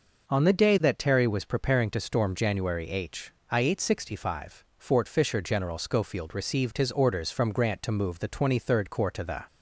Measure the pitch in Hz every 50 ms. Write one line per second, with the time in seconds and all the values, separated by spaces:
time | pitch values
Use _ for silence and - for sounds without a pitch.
0 | _ _ _ _ _ _ 135 135 151 180 196 175 214 214 208 185 156 143 117 -
1 | - 147 135 127 123 117 101 101 - _ - 117 - - 135 127 117 104 - 113
2 | - - - 120 107 95 92 - 117 104 101 98 92 90 87 85 82 - 90 98
3 | 90 78 - - - - _ _ _ _ 123 120 123 143 196 - - - 214 -
4 | - - 110 - - 95 85 73 - 87 - - _ _ _ _ - - 139 123
5 | 107 - - 160 147 - - 107 90 - 113 101 92 87 82 82 - - - 117
6 | 101 - - 92 82 80 - 101 - - - 135 131 117 - - 139 120 - 139
7 | 135 127 98 87 80 - - - 123 113 98 123 120 113 98 - - - 110 101
8 | 101 92 87 - - 107 - - 143 135 131 117 - - 127 110 101 - - -
9 | 107 92 - - 87 90 80 - - - _ _